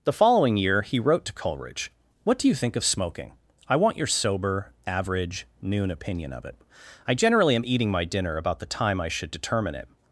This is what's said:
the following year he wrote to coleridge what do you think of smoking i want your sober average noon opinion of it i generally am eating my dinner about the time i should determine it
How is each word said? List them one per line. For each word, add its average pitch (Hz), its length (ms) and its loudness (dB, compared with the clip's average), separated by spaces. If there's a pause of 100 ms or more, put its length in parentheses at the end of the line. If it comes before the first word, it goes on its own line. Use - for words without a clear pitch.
the 143 100 0
following 202 440 4
year 95 240 2
he 127 180 -4
wrote 143 260 0
to - 80 -8
coleridge 65 580 -8 (300)
what 254 160 0
do - 80 0
you 254 80 6
think 120 220 -2
of 110 80 -2
smoking 82 480 -4 (360)
i 131 60 2
want 190 220 2
your 151 100 -4
sober 98 680 -2 (140)
average 92 640 -4 (120)
noon 98 300 -2
opinion 85 420 -8
of 62 120 -12
it - 100 -12 (540)
i 131 60 2
generally 196 420 4
am 117 80 0
eating 120 260 2
my 87 140 2
dinner 87 320 -2
about 82 240 -2
the - 120 -12
time 101 280 0
i 82 80 -4
should - 240 -6
determine 95 420 -4
it 64 140 -12 (240)